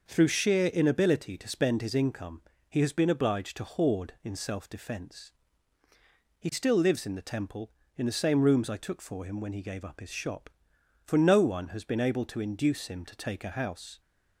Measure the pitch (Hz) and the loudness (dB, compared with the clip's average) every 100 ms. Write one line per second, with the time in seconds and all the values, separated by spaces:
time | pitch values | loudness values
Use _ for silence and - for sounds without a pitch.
0 | _ - 160 - 208 190 180 175 156 139 | _ 4 4 4 2 2 2 4 2 4
1 | 190 143 - 92 - - 131 117 110 131 | 4 2 0 -12 -12 -2 0 0 0 0
2 | 135 - 87 82 _ _ _ 147 143 - | 0 -4 -12 -12 _ _ _ 0 0 2
3 | 165 151 123 101 95 - 110 - 156 98 | 2 2 2 0 -4 -10 -8 0 2 2
4 | 90 - 117 98 - 101 - - - 107 | -4 -10 -10 -8 -6 -6 -8 -16 -10 -10
5 | 87 - - _ _ _ _ _ _ _ | -10 -16 -20 _ _ _ _ _ _ _
6 | _ _ _ _ 165 - 262 220 175 156 | _ _ _ _ -6 -2 2 4 4 2
7 | 104 92 - 113 98 104 113 _ _ - | -2 -8 -6 -6 -6 -8 -12 _ _ -4
8 | 120 - 160 143 139 135 113 107 - - | -2 0 2 6 6 6 2 -6 -8 -10
9 | - 95 90 104 104 101 98 95 92 - | -8 -8 -6 -6 -6 -6 -8 -8 -10 -14
10 | 95 - 143 101 - _ _ _ _ _ | -12 -8 -6 -8 -14 _ _ _ _ _
11 | - 156 165 202 156 90 90 107 - 113 | 0 4 6 6 4 0 -6 -10 -4 0
12 | 123 123 117 117 104 101 147 143 - 90 | 0 0 -4 -4 -4 0 0 0 -6 -10
13 | 85 - - 98 101 131 117 87 - - | -10 -10 -8 -6 -8 -6 -6 -8 -16 -20
14 | _ _ _ _ | _ _ _ _